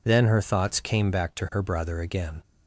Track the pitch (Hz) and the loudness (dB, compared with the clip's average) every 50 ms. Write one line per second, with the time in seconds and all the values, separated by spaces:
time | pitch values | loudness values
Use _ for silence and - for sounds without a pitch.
0 | _ 113 113 120 123 113 110 107 - - - 95 92 101 - - - - 113 110 | _ 4 4 6 6 6 4 2 2 0 0 0 0 0 -2 -6 -4 0 0 2
1 | 104 98 92 92 85 82 _ - - 82 - 101 92 - 90 82 82 82 82 82 | 2 2 0 0 -2 -4 _ -8 -8 -4 -4 -4 -2 -2 -2 -2 -2 -4 -4 -6
2 | 85 85 - 92 87 78 78 80 - _ _ _ _ | -6 -4 -4 -4 -4 -4 -8 -12 -16 _ _ _ _